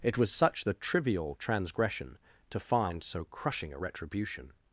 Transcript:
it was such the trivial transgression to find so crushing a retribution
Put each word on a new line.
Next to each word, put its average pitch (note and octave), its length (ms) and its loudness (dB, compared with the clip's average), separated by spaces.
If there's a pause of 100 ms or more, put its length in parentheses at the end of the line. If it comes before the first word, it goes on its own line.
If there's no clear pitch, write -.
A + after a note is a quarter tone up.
it - 160 2
was A#2+ 140 4
such - 320 4
the G2+ 100 2
trivial F#2+ 640 0
transgression G#2 800 0 (320)
to - 100 -2
find F#2 440 0
so E2 200 -4
crushing - 500 -6
a C#2 60 -10
retribution E2 760 -6 (200)